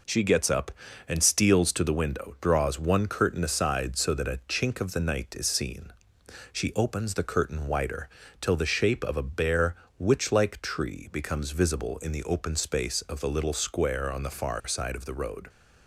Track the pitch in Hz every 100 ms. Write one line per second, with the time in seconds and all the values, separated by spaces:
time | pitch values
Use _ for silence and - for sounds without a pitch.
0 | - 113 98 85 - 67 67 - - -
1 | - 82 - - 101 95 87 - 82 78
2 | 76 67 - - 87 80 71 69 80 98
3 | 104 - 101 87 80 - 80 67 65 65
4 | - 71 65 65 - - 127 127 95 85
5 | 82 71 64 - - - 65 - 78 -
6 | _ _ - - - - - - 117 101
7 | 107 98 - 90 - 76 71 73 67 -
8 | - - - - - 85 78 - 104 -
9 | - 73 67 - 80 82 85 - - _
10 | 101 139 - 107 104 - - - 73 50
11 | - 76 - 73 71 76 85 76 62 62
12 | 80 76 - 85 82 76 - 71 60 -
13 | - 71 71 73 78 73 - - 76 65
14 | 67 67 67 - 69 57 - - 62 62
15 | - 64 62 50 - - - -